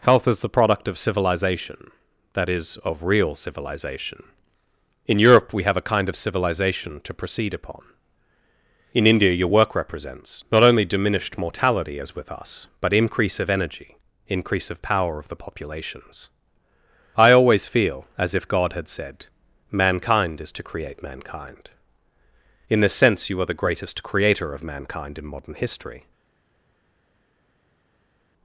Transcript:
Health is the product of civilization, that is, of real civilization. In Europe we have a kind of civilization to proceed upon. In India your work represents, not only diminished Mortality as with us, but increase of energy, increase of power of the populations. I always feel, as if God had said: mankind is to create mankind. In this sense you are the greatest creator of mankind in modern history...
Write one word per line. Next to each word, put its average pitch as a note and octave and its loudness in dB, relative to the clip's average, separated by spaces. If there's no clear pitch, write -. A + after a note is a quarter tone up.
Health B2+ 4
is A#2 2
the A2 -4
product A2 2
of F#2 -6
civilization, F#2 -2
that F2+ -2
is, F2 -4
of D#2+ -6
real F2+ 2
civilization. C#2+ -10
In G#2 2
Europe A#2 8
we G#2 -2
have F#2 2
a - -6
kind G2+ 2
of F#2+ -8
civilization F2+ -2
to - -12
proceed G2+ -6
upon. - -14
In A2+ 4
India A2 6
your F2+ 2
work G#2+ 4
represents, D2 -8
not A2+ 6
only A#2 6
diminished G2 -2
Mortality E2+ -2
as C#2 -12
with - -12
us, - -10
but F2+ -2
increase A2+ 0
of F#2 -2
energy, F#2 -4
increase F#2 -4
of F2 -12
power F2+ -2
of - -18
the E2 -10
populations. - -14
I A#2 10
always B2 6
feel, D#2+ -2
as F#2 -2
if F#2 -2
God F2+ 0
had E2+ -8
said: - -10
mankind F#2+ 0
is D#2 -12
to - -12
create D2 -10
mankind. C2+ -16
In G#2+ 2
this G2+ 4
sense A2+ 4
you F#2 -4
are F2 -2
the E2+ -6
greatest F2+ -4
creator G2 0
of C#2+ -12
mankind D2 -12
in D2+ -14
modern C#2+ -14
history... - -8